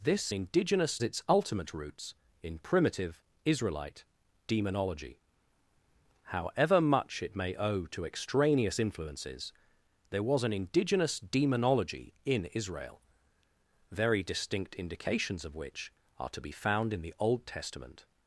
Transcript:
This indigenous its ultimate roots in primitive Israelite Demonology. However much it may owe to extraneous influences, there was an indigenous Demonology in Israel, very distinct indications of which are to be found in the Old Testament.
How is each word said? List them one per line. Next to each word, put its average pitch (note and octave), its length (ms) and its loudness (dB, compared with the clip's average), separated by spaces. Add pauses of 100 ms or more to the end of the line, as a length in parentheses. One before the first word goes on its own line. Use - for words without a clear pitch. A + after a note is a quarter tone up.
This F#3+ 280 0
indigenous E3 680 0
its A#2 260 -2
ultimate C#3 460 2
roots D2 400 -10 (300)
in E2 160 -8
primitive B2+ 640 2 (240)
Israelite F2 580 -2 (440)
Demonology. G2 720 0 (1040)
However C#3 580 2
much C#3+ 420 2
it - 100 -8
may F#2 220 -2
owe G2+ 320 0
to - 160 -8
extraneous C3 760 2
influences, D2+ 760 -4 (560)
there G2+ 140 0
was B2+ 200 2
an A#2 80 0
indigenous E3 680 2
Demonology B2 920 2 (120)
in A#2+ 220 0
Israel, E2+ 540 -6 (880)
very A2 320 2
distinct - 540 -4
indications F2 680 -4
of D2+ 100 -10
which - 380 -10 (240)
are B1+ 140 -6
to - 100 -10
be C#2+ 100 -10
found G#2+ 420 0
in F2+ 100 -6
the E2 160 -8
Old A#2 280 0
Testament. - 580 -12 (220)